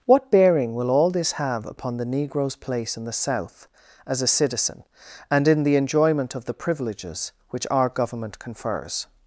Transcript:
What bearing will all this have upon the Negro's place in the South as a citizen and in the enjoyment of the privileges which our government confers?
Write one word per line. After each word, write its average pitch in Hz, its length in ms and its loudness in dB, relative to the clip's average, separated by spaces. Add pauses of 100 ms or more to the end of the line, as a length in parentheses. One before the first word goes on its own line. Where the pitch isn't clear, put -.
What 269 260 4
bearing 170 420 6
will 123 160 -2
all 147 220 4
this 175 220 -2
have 123 340 -4
upon 123 320 -8
the 120 80 -4
Negro's 139 500 -4
place 120 400 -6
in 113 80 -10
the 113 80 -8
South - 560 -6 (400)
as 131 140 -4
a 127 60 0
citizen - 560 -2 (460)
and 143 180 4
in 151 160 4
the 143 120 4
enjoyment 147 600 2
of 120 100 -8
the 113 80 -6
privileges 117 760 -6 (180)
which - 200 -8
our 131 180 2
government 117 500 -6
confers? 101 680 -8 (180)